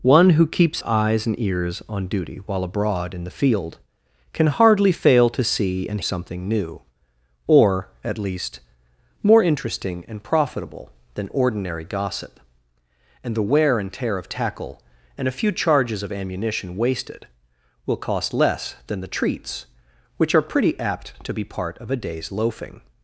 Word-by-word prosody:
One 160 +8 +8
who 165 0 +6
keeps 165 +1 +2
eyes 110 0 +1
and 110 -1 -1
ears 90 -6 -2
on 100 -3 -4
duty 95 -4 -4
while 95 -3 -3
abroad 95 -1 -2
in 90 -1 -7
the 90 - -12
field 105 -12 +1 0.5
can 160 -1 +2
hardly 200 +2 +6
fail 120 -6 +6
to 125 - -1
see 95 -3 0
and 105 0 -3
something 90 0 -5
new, 100 -7 -2 0.7
or, 95 -1 +5
at 115 -1 -4
least, 95 -3 -5 0.6
more 220 +2 +8
interesting 115 - -2
and 105 -2 -10
profitable 150 +4 -2 0.2
than 100 - -5
ordinary 100 -11 -1
gossip, 100 +2 -5 0.8
and 115 -2 -5
the 110 - +1
wear 140 +3 +3
and 100 -2 -5
tear 120 -6 -3
of 90 - -9
tackle - - -5 0.4
and 130 - -1
a 130 - -6
few 210 -1 +1
charges 135 - +2
of 100 - -6
ammunition 95 -1 -4
wasted 120 +2 -2 0.6
will - - -1
cost - - -2
less - - 0
than 100 -3 -5
the 95 - -9
treats - - -3 0.5
which - - +1
are - - +7
pretty - - +1
apt - - -5
to - - -5
be - - -4
part - - -6
of - - -12
a 135 - 0
day's 80 -6 -7
loafing. 110 +3 -4
105 Hz, 160 wpm, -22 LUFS, 95-130 Hz, 0.8 s, One